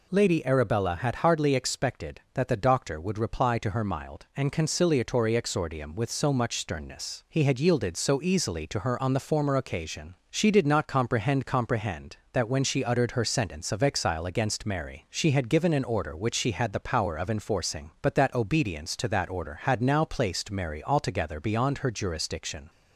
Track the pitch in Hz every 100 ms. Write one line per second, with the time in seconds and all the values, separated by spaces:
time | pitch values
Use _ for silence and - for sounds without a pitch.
0 | _ 185 202 165 - 131 117 110 95 85
1 | 123 - 170 160 147 131 - - 131 -
2 | 76 - _ - 127 113 127 131 - 78
3 | 87 104 110 - 127 117 113 113 104 80
4 | 69 73 - - 139 - 156 - 175 143
5 | 110 127 110 117 - 107 82 80 76 85
6 | 117 - 151 131 117 - - 87 69 67
7 | - - _ 165 139 123 170 151 101 82
8 | - 139 175 185 - 80 78 107 107 120
9 | 131 131 - 151 143 135 - 92 80 -
10 | 78 - _ - 214 202 143 151 - 139
11 | 120 120 117 139 - 131 117 117 107 78
12 | 71 - _ 135 110 135 131 135 120 120
13 | 120 - 110 - 98 73 - 98 139 -
14 | 95 80 87 101 107 - 107 92 69 67
15 | _ - 160 139 113 156 175 147 117 110
16 | 78 76 113 - 135 - 117 98 - 127
17 | 92 76 98 107 - 101 - 78 73 _
18 | 143 - 135 127 107 160 120 78 78 -
19 | 107 101 85 90 80 76 - 120 127 147
20 | 160 - 107 85 - 98 85 76 - 143
21 | - 98 80 78 110 107 135 139 131 104
22 | 98 80 - 82 - 78 71 _ _